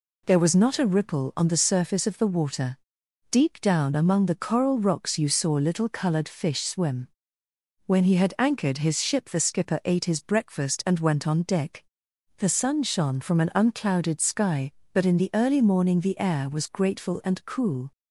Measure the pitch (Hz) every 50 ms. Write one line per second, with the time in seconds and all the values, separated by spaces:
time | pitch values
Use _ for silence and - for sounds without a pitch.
0 | _ _ _ _ _ - 190 175 170 170 160 180 214 262 269 - 285 202 175 202
1 | 202 - 165 143 131 131 - - 170 165 170 160 - - 196 180 175 - 202 185
2 | - - 180 - 226 202 180 175 156 139 - - 135 123 131 _ _ _ _ _
3 | _ _ _ _ _ _ - 240 294 339 _ - - 208 180 160 143 139 139 151
4 | 160 180 190 202 202 175 170 _ - - 226 240 262 269 269 240 196 202 165 -
5 | - - - - 151 143 - - - 165 151 143 143 160 170 - 226 220 - -
6 | - 185 160 156 156 - - - - 170 135 - - - - 190 180 147 127 123
7 | 127 _ _ _ _ _ _ _ _ _ _ _ _ _ _ _ _ - 190 185
8 | 185 185 190 175 190 185 - - 247 285 294 - - 139 135 147 147 160 156 -
9 | - - - 254 _ - - 170 - - - 196 170 - 165 - _ 180 180 175
10 | - 180 165 151 _ - 208 220 - - - - 139 139 - - - 190 180 165
11 | 160 160 151 143 - 151 156 165 175 - 196 165 135 156 - - _ _ _ _
12 | _ _ _ _ _ _ _ _ 220 170 - - - 262 294 302 262 - - 196
13 | 151 139 131 131 - - 175 165 160 175 - 196 214 233 - - - 208 185 180
14 | 165 170 156 - - - - - 214 190 160 139 135 143 _ - - _ _ 190
15 | 185 185 175 170 185 - - 214 233 269 285 285 240 202 190 185 180 185 180 175
16 | 165 196 190 - 202 185 165 143 135 139 147 156 - - - - 190 190 196 -
17 | - - 175 185 - 190 185 - _ - - - 254 202 139 127 127 139 _ _
18 | _ _